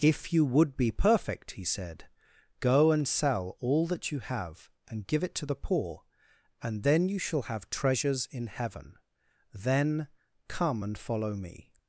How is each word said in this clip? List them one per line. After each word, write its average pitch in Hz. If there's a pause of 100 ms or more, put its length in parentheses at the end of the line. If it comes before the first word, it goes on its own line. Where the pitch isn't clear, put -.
"If 151
you 160
would 139
be 117
perfect," -
He 92
said, 87 (540)
"go 143
and 151
sell 101
all 143
that -
you 143
have 98 (180)
and 107
give 151
it 180
to -
the 139
poor, 95 (580)
and 110
then 160
you 196
shall 151
have -
treasures 135
in 120
heaven. 98 (560)
Then 143 (400)
come 127
and 104
follow 107
Me." 90 (160)